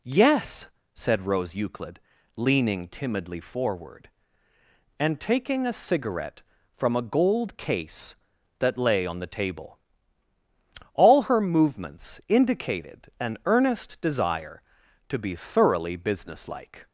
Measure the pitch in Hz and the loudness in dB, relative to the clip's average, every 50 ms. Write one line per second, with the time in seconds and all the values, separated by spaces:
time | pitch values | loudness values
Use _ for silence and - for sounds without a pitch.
0 | _ 123 131 170 220 285 302 233 - - - - - - _ _ _ _ _ - | _ 0 4 6 6 6 4 2 -2 -6 -12 -12 -14 -18 _ _ _ _ _ -6
1 | - - 113 98 92 98 98 95 90 85 85 98 104 95 - - 80 78 92 - | 0 0 0 0 0 -2 0 0 -2 -4 -4 -6 -6 -6 -6 -10 -12 -12 -14 -18
2 | _ _ _ _ _ _ _ - 117 135 139 139 123 110 101 92 87 90 - - | _ _ _ _ _ _ _ -2 0 2 2 4 2 0 -2 -2 -6 -10 -10 -8
3 | 143 127 107 98 85 90 87 85 - - - 123 127 113 95 87 82 65 - - | -6 -4 -4 -6 -6 -6 -10 -10 -10 -8 -6 -4 -4 -4 -4 -6 -12 -18 -20 -20
4 | - - _ _ _ _ _ _ _ _ _ _ _ _ _ _ _ _ _ _ | -20 -20 _ _ _ _ _ _ _ _ _ _ _ _ _ _ _ _ _ _
5 | 143 160 156 135 - - 233 262 254 - 269 262 254 247 226 - - - 180 151 | -2 -2 -2 -4 -2 -2 -2 -2 0 -4 -4 -2 -2 -4 -4 -6 -2 -2 -2 -2
6 | 127 110 90 85 76 73 _ - _ _ _ _ _ _ _ _ 135 120 120 123 | -2 -4 -4 -4 -6 -6 _ -16 _ _ _ _ _ _ _ _ -2 0 0 0
7 | 120 107 - 147 175 190 208 233 240 196 - - - - 127 90 80 - - - | -4 0 0 2 2 4 2 0 -2 -6 -8 -10 -4 -4 -2 -2 -4 -10 -12 -16
8 | - - - _ _ _ _ _ _ _ _ _ 127 127 123 123 123 120 107 95 | -16 -16 -18 _ _ _ _ _ _ _ _ _ 0 0 0 0 0 2 2 2
9 | 90 90 85 90 90 85 - - 101 92 87 78 71 - - _ _ _ _ _ | 0 -2 -4 -6 -8 -8 -4 -4 -4 -4 -4 -6 -12 -16 -20 _ _ _ _ _
10 | _ _ _ _ _ _ _ _ _ _ _ _ _ _ _ - - _ _ - | _ _ _ _ _ _ _ _ _ _ _ _ _ _ _ -20 -20 _ _ 6
11 | 170 220 262 285 208 - 254 220 208 180 165 160 156 147 127 101 90 73 73 92 | 8 8 8 6 6 2 2 2 2 2 4 4 4 4 2 -6 -10 -12 -10 -12
12 | - - - - _ - 196 247 262 220 240 - - - 107 87 76 69 - - | -12 -12 -12 -14 _ 2 4 4 4 4 0 -4 -4 -6 -6 -6 -6 -12 -18 -20
13 | - - _ _ 123 117 110 - _ 175 214 240 262 269 240 - - - - _ | -20 -20 _ _ -6 -6 -6 -4 _ 2 4 4 4 2 0 -4 -8 -16 -12 _
14 | - 165 143 127 98 85 82 80 78 73 78 - _ _ _ _ _ _ _ _ | -2 -2 0 2 0 0 0 -4 -6 -12 -16 -20 _ _ _ _ _ _ _ _
15 | _ _ - 120 104 98 87 - - - - 226 226 147 95 85 82 85 87 87 | _ _ -6 -4 -4 -4 -6 -6 -10 0 4 6 6 6 6 2 0 -4 -6 -2
16 | 87 107 104 - - 87 80 - - - 69 65 - _ - - - _ | -2 -2 -2 -2 -4 -12 -12 -12 -10 -10 -10 -10 -12 _ -20 -20 -20 _